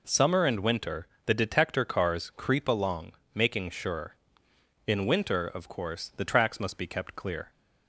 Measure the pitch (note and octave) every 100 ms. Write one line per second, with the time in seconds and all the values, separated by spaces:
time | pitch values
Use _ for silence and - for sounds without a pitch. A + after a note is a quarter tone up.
0 | - - C#3+ F#3 E3 G#2+ G#2+ A#2 - D#2+
1 | - _ - A2 A2 - D#3+ - A#2+ -
2 | F2 E2+ - - - C#3 C3+ A2 G2 E2+
3 | E2 - _ G#2 A#2 G#2 F2+ - G2 D#2+
4 | D2+ _ _ _ _ _ _ _ - G2+
5 | G2 F3+ - F#2 E2+ F#2 - - F2 E2
6 | - - - B2+ A2+ - F#2+ - F2+ F#2+
7 | - - G2 E2 - _ _ _